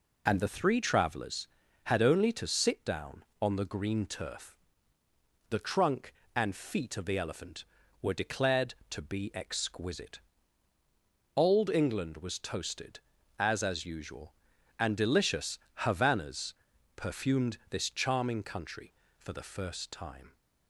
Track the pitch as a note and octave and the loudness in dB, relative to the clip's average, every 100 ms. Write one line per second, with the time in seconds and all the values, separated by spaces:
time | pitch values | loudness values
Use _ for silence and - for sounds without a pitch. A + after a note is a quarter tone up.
0 | _ _ - G2+ G2+ - F3+ A#3+ - A2+ | _ _ 2 4 2 2 2 2 4 4
1 | D#2+ C2+ A#1 - - _ _ _ - A2+ | 4 -2 -8 -10 -12 _ _ _ 0 6
2 | A#2 F3 A3 A3+ F2 - - C#4 - D#2+ | 6 6 2 0 -4 2 2 0 -4 -4
3 | C#2+ - _ _ G#2 G2 G2 G#2 G#2 A2 | -8 -16 _ _ 0 0 -2 -2 0 0
4 | G2 - D2+ A1+ - _ _ _ _ _ | -2 -4 -6 -8 -16 _ _ _ _ _
5 | _ _ _ _ _ G#2+ - - E3+ C3 | _ _ _ _ _ -4 0 4 4 2
6 | - _ _ B2 G#2+ F#2+ - D#3+ A#2+ - | -6 _ _ 0 0 -2 -2 -2 -2 -4
7 | F2+ G2 E2 - E2+ - - _ _ _ | -2 -2 -2 -6 -12 -14 -18 _ _ _
8 | G2+ F#2+ F#2 - C3 C3 B2 - _ - | -2 -2 -4 2 4 4 2 -6 _ -10
9 | D2+ G2 G2+ G2 - - - - F2 F2 | -6 -6 -4 -6 -6 -6 -6 -6 -6 -6
10 | - - _ _ _ _ _ _ _ _ | -10 -18 _ _ _ _ _ _ _ _
11 | _ _ _ - F3 G3+ G3+ D#3+ D3 G#2+ | _ _ _ 4 6 6 6 4 4 2
12 | E2 D2+ F2+ - - G2 - - - - | -2 -6 -8 -8 -6 -6 -6 -8 -12 -16
13 | _ _ _ - G#2 A2 G#2 E2+ F2+ E2 | _ _ _ 0 2 2 0 -4 -6 -8
14 | D2 B1 D2+ _ _ _ _ - A2+ G2+ | -10 -12 -16 _ _ _ _ 0 0 4
15 | A2 E3+ - D2+ - - _ - A#2+ G2 | 4 4 2 -2 -6 -10 _ -2 -2 4
16 | C3+ A#2+ D2 - - - _ _ _ - | 4 2 -2 -8 -10 -12 _ _ _ -8
17 | F#2+ - C3 C3+ B2 G#2 _ - - - | -8 -4 0 2 0 -4 _ -6 -4 -2
18 | C3 C3 B2 A2+ - F#2+ E2+ - - _ | 0 0 0 -4 -4 -8 -8 -12 -16 _
19 | _ _ - E2 - - F#2 - - - | _ _ -10 -10 -10 -8 -6 -8 -12 -10
20 | D#2+ C2+ - _ _ _ | -12 -12 -20 _ _ _